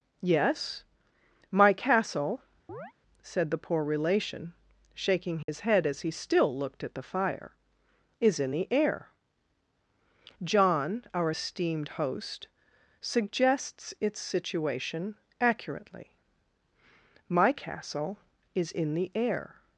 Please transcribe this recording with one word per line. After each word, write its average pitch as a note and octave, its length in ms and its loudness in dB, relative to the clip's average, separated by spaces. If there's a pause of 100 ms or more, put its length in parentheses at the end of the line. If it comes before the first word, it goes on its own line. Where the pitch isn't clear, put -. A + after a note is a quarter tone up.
(180)
'Yes. F3+ 640 0 (680)
My G3+ 220 8
Castle,' A3 680 0 (800)
said E3+ 260 -2
the D#3 80 0
poor D#3+ 260 0
relation, D#3+ 720 0 (400)
shaking F3+ 460 0
his D3+ 220 -6
head G3+ 260 4
as C#3+ 140 -2
he E3 100 -2
still G#3+ 440 2
looked C3+ 280 -4
at C3+ 100 -8
the C3+ 80 -6
fire,' - 540 -4 (680)
is G#3 180 4
in C3+ 140 0
the D3+ 220 -2
Air. C#4 380 0 (1300)
John F#3 720 2
our E3+ 180 0
esteemed D#3+ 600 -4
host - 580 -6 (540)
suggests - 960 0
its G#3 220 -4
situation E3 960 -4 (240)
accurately. - 760 -4 (1120)
My F3 240 4
Castle D#3+ 680 -8 (380)
is F3 160 -2
in D#3 240 -2
the F#3 200 -2
Air G#3+ 420 -4 (200)